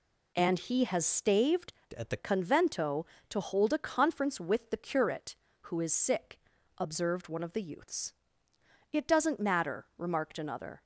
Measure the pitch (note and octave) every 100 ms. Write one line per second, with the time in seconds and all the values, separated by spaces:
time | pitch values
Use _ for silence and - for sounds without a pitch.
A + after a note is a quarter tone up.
0 | _ _ _ - F3+ F3+ - B3+ B3 F3+
1 | D#3+ - - G3+ C4+ F4 - _ _ -
2 | A2+ - - F#3+ F3 C#4+ F4+ - D3+ C#3+
3 | - - _ G#3 - F#3+ G#3 D4 - -
4 | D4+ - C#4 - E3+ A3 _ - - C#4
5 | G#3 C#3+ - - _ _ - E3+ E3 -
6 | - B3 _ - _ _ _ - E3+ D#3+
7 | E3+ F3+ E3 D#3+ E3+ A3+ F3 - - -
8 | - _ _ _ _ _ _ _ _ D4+
9 | - D#4+ D#4 B3+ G#3 F3 D3+ A#2+ - -
10 | F3 E3 D#3 - D3+ B2 D#2 -